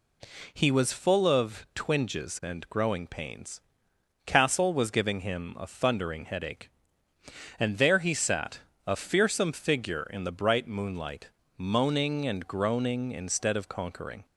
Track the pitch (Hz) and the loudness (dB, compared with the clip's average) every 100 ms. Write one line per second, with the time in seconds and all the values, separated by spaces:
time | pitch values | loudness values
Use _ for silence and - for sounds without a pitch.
0 | _ _ - - - - 151 135 127 - | _ _ -20 -16 -16 0 4 4 2 0
1 | 180 196 185 135 110 107 - - - 151 | 4 6 6 4 2 -6 -12 -8 0 0
2 | 120 80 73 - 87 85 - 107 110 90 | 0 -4 -6 -8 -6 -8 -4 0 0 0
3 | 85 - 76 55 - - _ _ _ _ | -6 -10 -10 -10 -14 -16 _ _ _ _
4 | _ _ - 139 131 - 185 156 113 117 | _ _ 4 6 6 4 2 2 2 2
5 | 104 98 101 90 87 - 92 - 127 113 | 0 -2 -4 -6 -6 -10 -12 0 0 0
6 | 85 80 - 92 82 73 - _ _ _ | -4 -6 -6 -6 -6 -10 -18 _ _ _
7 | _ _ - - - - 110 101 139 190 | _ _ -20 -18 -18 0 0 6 6 6
8 | 170 156 - 87 - - - _ - 98 | 2 -2 0 0 -2 -10 -20 _ -4 -4
9 | - 180 214 - 180 - - 143 104 78 | 0 2 2 2 -2 0 0 0 0 -6
10 | - 101 90 87 104 117 120 101 101 90 | -6 -6 -6 0 2 2 0 -4 -4 -4
11 | 76 71 - _ _ - 92 113 139 147 | -8 -10 -16 _ _ -6 0 2 2 0
12 | 143 147 139 98 - 98 104 120 123 123 | -2 -2 -4 -4 -6 -2 0 2 0 -2
13 | 127 87 90 - 110 107 95 - 87 - | -6 -8 -6 -2 0 -2 -4 -6 -6 -8
14 | 78 - - | -12 -12 -16